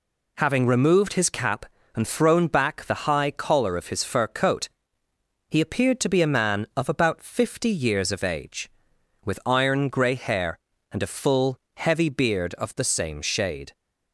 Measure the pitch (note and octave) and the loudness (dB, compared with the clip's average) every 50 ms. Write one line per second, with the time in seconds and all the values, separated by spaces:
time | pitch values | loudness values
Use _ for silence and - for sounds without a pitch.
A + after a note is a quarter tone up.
0 | _ _ _ _ _ _ _ - D3+ C#3 C#3 C3 B2+ A#2+ B2 B2 C3 D#3 F3 G3 | _ _ _ _ _ _ _ -2 0 2 2 2 4 4 4 4 4 6 6 4
1 | G#3 F#3+ - F#3 F3 - - - A#2+ A2 G#2 - - - _ _ _ _ _ A2 | 4 2 0 -2 -2 -2 -2 -2 -4 -4 -4 -4 -8 -20 _ _ _ _ _ -4
2 | A2 - - - D#3 D#3+ D#3+ F3 F3 D#3 - C#3+ C3+ D3 - - - - G#2 - | -4 -4 0 2 4 6 6 4 4 2 2 0 0 0 -4 -8 -6 -6 -6 -2
3 | - D#3 D3 C#3+ C#3+ D3 - - - - D#3+ C#3+ A#2 F#2+ F2 F2 - - - - | 0 0 0 2 0 -2 -4 -6 0 2 2 2 2 0 -2 -4 -4 -6 -6 -6
4 | - - - B2+ A2+ - _ - - F3+ A#2+ - - - _ _ _ _ _ _ | -6 -2 0 0 0 0 _ 0 0 0 0 0 -4 -12 _ _ _ _ _ _
5 | _ _ _ _ _ _ _ _ _ _ - D#3 D#3 _ - - B3 C4 B3+ B3+ | _ _ _ _ _ _ _ _ _ _ 0 0 0 _ 0 2 2 2 2 0
6 | - F#3+ F#3+ F#3 E3 D3+ C#3+ A#2+ A2 G#2+ G2+ G2+ G#2+ - _ C3+ B2 - D3 - | 0 0 2 2 4 4 2 2 2 0 0 -2 -4 -4 _ -4 -2 -2 0 2
7 | E3+ E3 - - - - - - A#3+ A3+ - - - A#3 G#3 E3 B2 A#2 G#2 G2 | 2 0 0 -4 -14 -6 -2 -2 -2 -2 -2 -4 -2 -2 -2 0 0 0 2 2
8 | F#2 F#2 G2+ F2+ - F#2 E2+ D2 - - - - - - _ _ _ _ _ _ | 0 -2 -2 -2 -2 -4 -4 -4 -8 -10 -12 -12 -14 -14 _ _ _ _ _ _
9 | _ _ _ _ _ G2+ F#2+ - _ B2 B2+ B2+ C3+ C3+ C3+ C#3 C#3+ C3+ - C3 | _ _ _ _ _ -6 -6 -4 _ 0 2 2 2 2 2 0 0 -2 0 0
10 | B2+ B2 C3 B2 - - A2+ F#2+ F2+ E2 E2 _ _ _ _ _ _ _ - G2+ | 0 0 0 -2 -4 -2 -2 -2 -2 -4 -6 _ _ _ _ _ _ _ -6 -6
11 | G2 - - - - D3 C3+ C3 C3 C3+ B2+ _ _ _ _ - - E3 D#3+ D#3 | -6 -6 -8 -4 0 2 2 2 2 0 -2 _ _ _ _ -4 -2 -2 0 2
12 | E3+ D#3 B2 - C3+ A#2 G#2 F#2 F2 F2 - - A2 - - - B2+ - - - | 0 0 0 0 0 0 0 0 -2 -4 -4 -8 -10 -8 -4 -4 -2 -2 -2 -2
13 | F#2 D#2 D2+ D2 D2+ - - - G2+ F#2 D#2 C#2 C#2 - _ _ _ _ _ _ | -4 -6 -6 -6 -6 -4 -2 -2 -2 -2 -4 -8 -12 -16 _ _ _ _ _ _
14 | _ _ | _ _